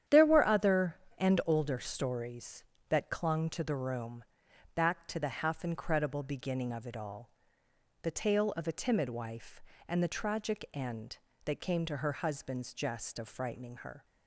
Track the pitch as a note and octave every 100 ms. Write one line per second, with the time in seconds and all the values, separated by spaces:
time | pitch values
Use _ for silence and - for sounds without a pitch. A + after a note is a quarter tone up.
0 | _ D4 D#4 D#4 - G#3 G3+ F#3 F3+ -
1 | - - F#3+ F#3+ - D#3 C#3+ B2 - -
2 | C3 B2 A#2+ A#2+ - - _ _ _ D#3
3 | - - E3 D#3+ D#3+ - D3+ C#3 C3 B2+
4 | A#2 A#2+ - _ _ - - - E3 F3+
5 | - D#3 C#3 - D#3 E3 E3+ E3 - D3+
6 | D3 C#3+ C#3 C3+ C3+ C3 B2 A#2 A#2 A2+
7 | G#2+ G#2 A#2+ _ _ _ _ _ _ _
8 | E3 - G#3+ G#3 G#3+ - D#3+ - - A3
9 | B2 A#2 A2+ A#2 - - - - - F3
10 | F3 - G#3+ G#3+ G#3+ G#3 - C#3 B2+ A2+
11 | A2 - _ _ - C#3+ - F3 E3 C#3+
12 | D3+ C#3 D#3+ C#3+ - B2+ A#2+ - C3+ A#2
13 | - - A2+ - B2+ A2+ B2 A#2+ B2+ C#3+
14 | _ _